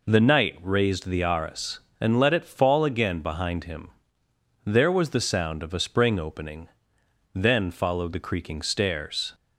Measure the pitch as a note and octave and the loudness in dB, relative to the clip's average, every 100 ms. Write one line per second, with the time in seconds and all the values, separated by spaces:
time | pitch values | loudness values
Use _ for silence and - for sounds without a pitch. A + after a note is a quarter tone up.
0 | - A2 A#2+ D3 G2+ - F2+ G2 G2 F2+ | 4 6 6 4 2 -4 -2 2 2 0
1 | F#2 F2+ F2 E2 D#2 - - - _ _ | -2 -2 0 0 -4 -8 -10 -12 _ _
2 | A2+ A#2+ C#3 E3 - - C3+ D3 D#3 A#2 | 0 4 4 2 -4 2 4 4 0 0
3 | G#2+ E2+ D#2+ D#2+ F2 E2+ D#2+ D#2+ - _ | -2 -2 -6 -4 -4 -4 -6 -12 -14 _
4 | _ _ _ _ _ _ - A2 D#3 F#3 | _ _ _ _ _ _ 2 4 4 2
5 | D#3+ B2 - G2 D#2+ D#2+ D#2+ F2 - - | 0 -2 -2 -2 -2 -6 -6 -6 -2 2
6 | A#2+ G2+ D#2 - D#2 D#2 E2 _ _ _ | 2 0 -4 -8 -12 -12 -18 _ _ _
7 | _ _ _ G2 G#2+ B2 F#2 - G#2+ F2 | _ _ _ -2 2 2 0 -2 -2 0
8 | F2 D#2+ - F2+ - D#2 - - G2 D#2+ | -4 -6 -4 -6 -6 -8 -4 0 0 -2
9 | D2 - - - _ | -6 -8 -10 -12 _